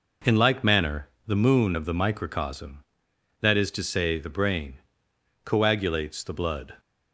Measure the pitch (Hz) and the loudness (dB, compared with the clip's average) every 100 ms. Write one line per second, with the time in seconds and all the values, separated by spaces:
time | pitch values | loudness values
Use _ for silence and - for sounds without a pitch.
0 | _ _ 123 110 123 131 104 104 80 73 | _ _ 2 4 4 4 2 4 2 -4
1 | 71 _ - 101 117 131 104 82 78 85 | -8 _ -4 2 4 4 2 0 -2 0
2 | 101 101 78 - 71 73 73 69 _ _ | 0 -2 -6 -4 -6 -8 -14 -18 _ _
3 | _ _ _ _ 107 104 98 - 90 95 | _ _ _ _ 2 2 0 -4 -4 -2
4 | 87 80 78 78 101 90 71 67 _ _ | 0 -2 -4 -2 -2 -2 -6 -14 _ _
5 | _ _ _ _ - 110 107 107 95 80 | _ _ _ _ -2 2 2 2 0 -2
6 | 78 - - 80 85 76 65 - _ _ | -4 -10 -10 -4 -4 -4 -10 -20 _ _
7 | _ | _